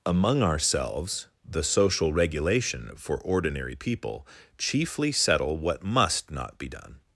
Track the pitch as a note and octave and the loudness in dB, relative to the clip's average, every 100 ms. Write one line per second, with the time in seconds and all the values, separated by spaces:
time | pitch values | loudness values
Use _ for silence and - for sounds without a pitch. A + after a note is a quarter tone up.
0 | - F2+ G2+ C#3+ F#2+ D2+ - D2 A#1+ A#1 | 2 2 4 4 2 2 2 0 -2 -4
1 | F2 - - _ - D#2 D2+ - G2 - | -6 -8 -10 _ -6 -4 0 4 4 4
2 | E2 E2 E2+ D2+ D#2+ B2 - B1+ A1+ - | 2 4 2 2 0 0 0 -6 -10 -12
3 | - D2+ - F#2 D#2+ C#2+ B1+ C2+ - A#2 | -6 -4 0 0 0 -4 -8 -6 -4 -4
4 | A1 G#1+ - - - - - C3+ E3 - | -4 -8 -14 -20 -20 -8 -2 0 -2 -2
5 | D3 C#3+ - D#2 C#2+ D#2 E2 - G2 B2+ | -2 0 2 2 2 0 -2 -2 0 2
6 | F2 - - C#2+ A1+ - C2 - - - | 2 0 -4 -8 -8 -10 -12 -12 -16 -20
7 | _ | _